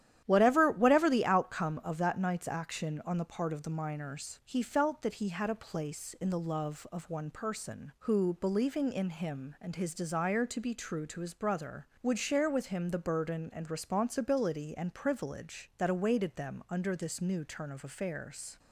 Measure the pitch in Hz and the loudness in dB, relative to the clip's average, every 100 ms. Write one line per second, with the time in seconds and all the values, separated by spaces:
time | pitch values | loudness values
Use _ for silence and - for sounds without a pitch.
0 | _ _ - 196 226 285 311 180 247 294 | _ _ 4 8 8 8 6 8 8 8
1 | 330 247 - 185 - - 160 156 - 160 | 8 4 4 4 2 -4 -4 -2 -4 0
2 | 175 - 185 175 - 165 160 - 160 151 | 0 0 0 -2 -4 -6 -6 -6 -4 -4
3 | 165 175 170 - 165 151 160 160 156 147 | -2 -2 -4 -4 -2 -2 -4 -4 -4 -6
4 | 143 143 - - - 254 233 285 302 294 | -8 -10 -12 -14 -4 -4 2 2 2 2
5 | 226 - 202 175 214 220 - 165 151 147 | -4 -2 -4 -2 -2 -4 -6 -6 -6 -8
6 | - - 185 175 165 156 151 151 - 175 | -12 -4 -2 0 0 -2 -2 -6 -10 -10
7 | - 160 151 - 220 208 - 104 139 - | -6 -6 -6 -6 -6 -6 -10 -12 -14 -6
8 | - 208 180 175 190 196 269 294 269 - | 2 4 4 2 0 2 2 2 0 0
9 | 185 160 170 139 131 147 175 165 175 - | -2 -2 -4 -4 -8 -10 -8 -4 -4 -4
10 | 170 165 180 214 240 240 240 220 - 160 | -2 0 2 2 0 -2 -4 -6 -6 -6
11 | 151 - 170 - 214 185 139 123 - _ | -6 -8 -8 -2 0 0 -4 -12 -16 _
12 | 247 226 - 285 311 269 - 185 175 165 | 0 0 2 2 4 2 0 -2 0 -2
13 | 170 160 160 165 160 156 160 156 - 190 | 0 0 0 -4 -6 -8 -6 -6 -2 0
14 | 240 - 254 269 202 151 151 - 175 - | 0 0 0 2 2 -2 -6 -4 -6 -2
15 | 277 262 139 147 165 - - _ 180 185 | -2 0 -4 -8 -12 -14 -18 _ 0 2
16 | 208 240 185 - 139 131 - 180 185 180 | 2 2 0 -4 -6 -8 -4 -2 -2 -2
17 | 160 - 180 185 151 - 147 135 139 - | -4 -2 -2 -2 -4 -8 -8 -8 -12 -6
18 | 190 143 131 - - - _ | -4 -4 -10 -12 -14 -16 _